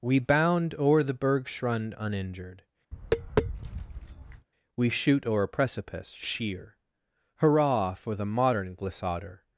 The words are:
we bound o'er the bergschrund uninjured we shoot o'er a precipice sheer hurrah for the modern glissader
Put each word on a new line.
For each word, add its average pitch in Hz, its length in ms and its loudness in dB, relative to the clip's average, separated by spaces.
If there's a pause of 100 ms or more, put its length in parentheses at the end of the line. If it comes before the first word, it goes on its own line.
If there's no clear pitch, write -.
we 127 140 4
bound 160 580 4
o'er 147 280 6
the 135 100 -2
bergschrund 127 800 -2
uninjured 92 680 -6 (2000)
we 120 140 2
shoot 139 380 2
o'er 107 160 2
a 95 60 0
precipice 107 600 -4
sheer - 680 -6 (600)
hurrah 139 580 4
for 110 200 -6
the 101 100 -2
modern 107 500 0
glissader 92 680 -6 (160)